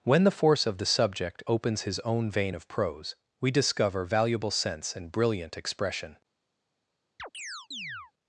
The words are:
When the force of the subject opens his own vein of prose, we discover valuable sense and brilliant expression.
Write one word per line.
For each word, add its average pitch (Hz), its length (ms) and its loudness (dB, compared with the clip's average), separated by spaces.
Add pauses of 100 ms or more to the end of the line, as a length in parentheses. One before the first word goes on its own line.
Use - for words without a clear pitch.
When 147 200 6
the 196 80 8
force 151 340 4
of 101 140 -2
the 98 80 -2
subject 95 580 0
opens 117 360 0
his 92 200 -4
own 113 300 0
vein 98 240 0
of 85 160 -10
prose, 80 480 -4 (240)
we 131 100 2
discover 107 540 2
valuable 110 480 2
sense - 420 -4
and 87 160 -10
brilliant 107 460 0
expression. 85 640 -6 (2000)